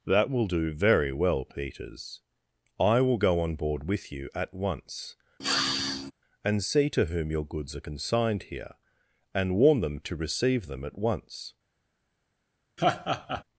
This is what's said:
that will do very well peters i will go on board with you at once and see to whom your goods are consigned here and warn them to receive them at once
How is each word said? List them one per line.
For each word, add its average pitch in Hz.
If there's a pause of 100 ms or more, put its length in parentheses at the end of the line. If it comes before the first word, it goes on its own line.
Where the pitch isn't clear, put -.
that 101
will 120
do 82
very 78
well 73
peters - (580)
i 107
will 127
go 92
on 82
board 76
with 98
you 69
at 87
once - (1300)
and 104
see 147
to 110
whom 80
your 78
goods 73
are 71
consigned 107
here 60 (560)
and 95
warn 139
them 73
to -
receive 101
them 67
at -
once - (2000)